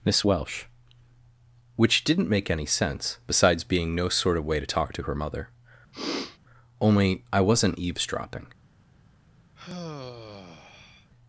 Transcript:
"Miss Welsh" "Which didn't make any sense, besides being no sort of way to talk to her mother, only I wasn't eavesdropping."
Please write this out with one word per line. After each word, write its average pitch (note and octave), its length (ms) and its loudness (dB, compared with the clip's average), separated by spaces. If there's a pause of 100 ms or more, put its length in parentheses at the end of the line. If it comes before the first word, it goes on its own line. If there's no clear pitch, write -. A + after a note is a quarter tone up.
"Miss - 220 0
Welsh" F#2 400 0 (1120)
"Which - 300 4
didn't D#3+ 240 2
make G2+ 200 0
any D#2+ 160 -2
sense, - 520 -4 (100)
besides F2 380 4
being E2 300 0
no F2 120 0
sort F2+ 300 0
of D#2 80 -2
way D2+ 160 0
to C#2+ 60 -8
talk - 280 -2
to - 100 -6
her C#2+ 120 -4
mother, D2 380 -6 (1300)
only G2+ 500 4
I G2 120 2
wasn't G2+ 360 2
eavesdropping." - 680 -6 (2750)